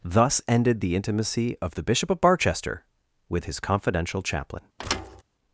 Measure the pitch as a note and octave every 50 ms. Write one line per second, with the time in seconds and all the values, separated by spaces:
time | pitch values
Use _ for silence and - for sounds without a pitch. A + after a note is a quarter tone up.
0 | - F2+ E2+ A2+ A#2 C#3+ - - - - A#2+ A#2 A#2 B2 A#2+ G#2+ G2 F2+ E2+ G2
1 | G#2 - G#2 G#2+ A2 - - A#2+ A#2 A#2+ A#2 - - E2+ - - D#2 - A2+ -
2 | - E3 F#3+ E3+ - F3+ F#3 E3+ - F#2 - - - - - - _ _ _ _
3 | _ _ _ _ _ _ F2 F2 - - D2 - - - G2 G2 - B2+ F#2+ E2+
4 | E2 - - G2 F#2 - - D2 C2+ _ - F2 - _ _ _ - - - -
5 | - - - - _ _ _ _ _ _